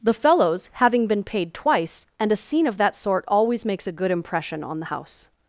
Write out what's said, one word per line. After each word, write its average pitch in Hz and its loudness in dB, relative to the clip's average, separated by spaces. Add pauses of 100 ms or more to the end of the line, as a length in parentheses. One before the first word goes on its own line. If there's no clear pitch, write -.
The 226 2
fellows, 214 4
having 240 2
been 208 0
paid 175 -4
twice, 202 -2 (120)
and 214 2
a 214 4
scene 302 0
of 202 -4
that 202 2
sort 190 -2
always 220 2
makes 196 -4
a 180 -6
good 180 -2
impression 165 -4
on 156 -6
the 165 -8
house." 156 -10 (200)